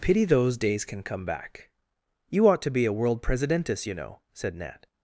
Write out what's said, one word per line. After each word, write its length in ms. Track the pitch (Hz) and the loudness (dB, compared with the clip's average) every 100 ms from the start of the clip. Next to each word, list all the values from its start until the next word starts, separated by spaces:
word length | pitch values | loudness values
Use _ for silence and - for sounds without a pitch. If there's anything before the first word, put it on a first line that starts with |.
"Pity 240 | - 202 | 2 2
those 320 | 202 135 123 117 | 4 4 4 0
days 260 | 107 104 | -2 -2
can 200 | - 101 | -6 -10
come 220 | - 95 | -8 -8
back. 440 | 90 76 - - - _ _ _ _ _ _ | -6 -8 -10 -20 -20 _ _ _ _ _ _
You 180 | 185 214 | 4 6
ought 140 | 175 | 4
to 80 | 143 | 0
be 140 | 127 | 0
a 80 | 117 | 0
World 280 | 104 120 117 | 2 0 0
Presidentess, 680 | - 127 139 170 165 101 104 | 0 0 0 0 0 -4 -4
you 80 | |
know," 260 | 90 60 110 _ | -8 -10 -14 _
said 220 | - 104 85 | -8 -8 -6
Nat. 300 | 80 - _ _ | -12 -14 _ _